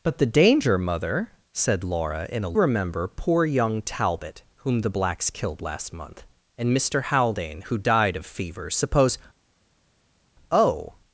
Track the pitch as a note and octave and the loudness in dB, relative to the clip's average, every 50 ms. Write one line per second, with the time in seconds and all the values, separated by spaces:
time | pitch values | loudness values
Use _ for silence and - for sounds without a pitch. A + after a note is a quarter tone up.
0 | _ E3 D3 - C#3+ A#2+ G#2+ D3 E3+ A3 C4+ D#4 - B2+ G2 F#2 F#2 F2+ F2 E2+ | _ -2 2 2 0 4 6 6 6 8 6 4 4 2 2 2 2 0 -2 -2
1 | F#2 E2 G#2 E3 A#3 - _ _ _ _ _ - - - G#2+ F2+ F#2+ F2+ F2+ E2 | -2 -2 -2 -4 -4 -6 _ _ _ _ _ -4 0 0 0 0 -2 -2 -2 -2
2 | D#2+ D#2 D#2 D#2 E2 - - A2+ G2+ F2 E2+ G#3+ F#3+ D3 A#2 G#2 F#2+ F2 E2 E2+ | -2 -2 -4 -6 -6 -6 -4 -4 -4 0 2 2 2 4 2 0 0 -2 -2 -4
3 | F2 F#2+ _ - - - E3 E3+ E3 D#3 C#3+ B2+ A#2 A2 A2 A2 - - - - | -6 -6 _ -4 -2 0 2 2 2 2 2 2 2 2 0 -2 -4 -6 -4 -2
4 | A#2 F#2 F2 E2 D#2+ D#2 - - _ _ _ _ _ C3+ B2 A#2 A2 A2 G2 G2 | 0 0 0 -2 -6 -12 -14 -16 _ _ _ _ _ 0 0 0 0 0 0 0
5 | F#2+ F2+ F2 - - - - - - F2+ D#2 - E2+ D#2 D2+ D#2 - - - E2+ | 0 -2 -2 -2 -6 -6 -6 -4 -6 -6 -6 -6 -8 -8 -8 -8 -10 -12 -12 -12
6 | D2+ - - - - - _ _ _ _ _ - A#2+ A#2+ B2 C3+ - - - C#3 | -14 -14 -16 -20 -20 -20 _ _ _ _ _ -4 0 0 2 2 0 0 -2 -4
7 | B2+ - C#3+ C3+ B2 A#2 G#2+ F#2 E2+ D#2+ D2+ E2 - - B2 G#2+ G2 A#2+ A2+ A2+ | -2 0 0 2 2 0 0 -4 -6 -8 -10 -12 -6 -4 -6 -2 2 2 4 4
8 | G#2+ G2 D#2 D#2+ D#2+ - - - F#2+ E2+ D#2+ - D#2 F2+ - - - - - D3 | 4 2 0 -4 -10 -10 -8 -8 -8 -8 -8 -10 -8 -6 -2 -4 -2 2 4 4
9 | C3 B2+ - - - - _ _ _ _ _ _ _ _ _ _ _ _ _ _ | 4 4 2 -2 -12 -20 _ _ _ _ _ _ _ _ _ _ _ _ _ _
10 | _ _ _ _ _ _ _ - - _ D#3+ F#3+ A3+ C#3+ E2 D#2 E2 D#2+ - _ | _ _ _ _ _ _ _ -20 -6 _ 2 4 4 4 2 -2 -8 -14 -16 _
11 | _ _ | _ _